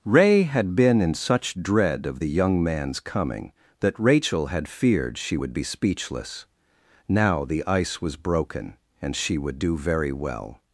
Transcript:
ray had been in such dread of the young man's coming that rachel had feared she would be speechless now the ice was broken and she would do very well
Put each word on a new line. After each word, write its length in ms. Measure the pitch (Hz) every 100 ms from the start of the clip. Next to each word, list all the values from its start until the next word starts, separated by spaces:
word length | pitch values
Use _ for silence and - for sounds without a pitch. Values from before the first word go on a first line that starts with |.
ray 400 | - 127 202 202
had 320 | 175 135 95
been 240 | 90 123 117
in 140 | 85
such 480 | 78 - 123 - 92
dread 460 | 82 107 92 69 67
of 140 | 65
the 100 | 78
young 340 | 80 92 90
man's 380 | 82 78 69 67
coming 500 | - - 73 53 53 _ _ _
that 180 | 98 -
rachel 480 | 113 147 - 85 71
had 220 | 82 73
feared 480 | - 127 95 62 58
she 200 | -
would 200 | 95 67
be 80 | 62
speechless 800 | - - 104 87 - 62 - - - _ _ _ _ _ -
now 360 | 98 107 82
the 200 | 71 78 -
ice 320 | 95 90 -
was 160 | 85
broken 600 | 73 87 82 76 - 50 - _ _
and 160 | 73 -
she 220 | - 80
would 200 | 71 67
do 200 | 85 82
very 360 | 76 80 73
well 480 | 67 71 58 50 62 _